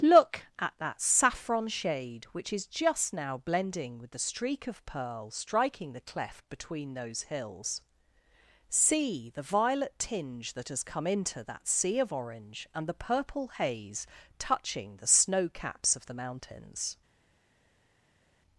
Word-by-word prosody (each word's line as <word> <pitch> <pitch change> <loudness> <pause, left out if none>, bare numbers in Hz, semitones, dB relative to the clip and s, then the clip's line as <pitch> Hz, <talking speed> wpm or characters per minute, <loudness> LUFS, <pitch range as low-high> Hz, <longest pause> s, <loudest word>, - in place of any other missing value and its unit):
"Look 325 +1 +9
at - - -2
that - - -5
saffron 235 -3 +5
shade 130 - -3
which 175 +4 -6
is 200 -1 -3
just 325 -1 +2
now 135 -4 -4
blending 170 -3 -3
with 120 +1 -17
the 125 - -13
streak 260 - -2
of 245 -5 -8
pearl 120 -6 -8
striking 215 - -1
the 125 - -12
cleft - - -9
between 145 -5 -9
those 120 -3 -5
hills! - - -5 0.9
See 270 - +5
the 145 +5 -9
violet 245 - +2
tinge 125 - -5
that 125 0 -9
has 135 -4 -2
come 155 0 -6
into 185 - -1
that - - -12
sea 195 +8 +4
of 250 - 0
orange, 115 -4 -8
and 160 +1 -5
the 175 - -2
purple 265 +6 -2
haze 105 - -4 0.3
touching 100 0 -2
the 115 +6 +4
snow 190 -3 +8
caps - - +2
of - - -20
the 125 - -12
mountains. 125 +1 -7
155 Hz, 140 wpm, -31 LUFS, -, 0.9 s, Look